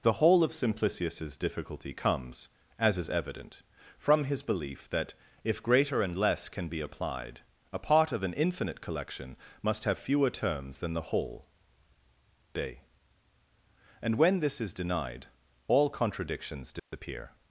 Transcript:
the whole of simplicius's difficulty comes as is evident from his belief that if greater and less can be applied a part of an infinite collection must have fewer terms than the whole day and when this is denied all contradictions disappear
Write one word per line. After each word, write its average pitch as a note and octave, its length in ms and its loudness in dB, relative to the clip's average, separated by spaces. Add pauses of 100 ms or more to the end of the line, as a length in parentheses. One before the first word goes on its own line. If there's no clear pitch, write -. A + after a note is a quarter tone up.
the A2+ 100 6
whole E3+ 300 8
of D3+ 100 0
simplicius's F2+ 840 0
difficulty D#2 560 -4
comes C2 560 -2 (300)
as G#2+ 180 2
is E2+ 120 -4
evident - 520 -4 (360)
from D3+ 260 4
his C3+ 180 -2
belief D#2 480 -2
that D#2+ 240 -2 (300)
if A2 180 0
greater C3 400 4
and F2+ 160 0
less G2 320 2
can F2+ 180 -4
be D#2 140 -4
applied C2 600 -6 (300)
a F#2+ 80 -6
part D#3 320 4
of G#2 120 -2
an F2+ 100 -2
infinite D#3+ 480 -2
collection C#2 560 -6 (240)
must G#2+ 220 0
have G2+ 160 0
fewer C#3 300 2
terms C#2+ 500 -4
than E2 140 -2
the E2 160 -2
whole C2 380 -2 (1040)
day C#2 280 -4 (1200)
and A2+ 140 0
when F3 240 4
this D3+ 200 0
is G#2 140 -4
denied D#2+ 540 -4 (400)
all C#3 220 4
contradictions D#2 840 -4
disappear - 580 -10 (200)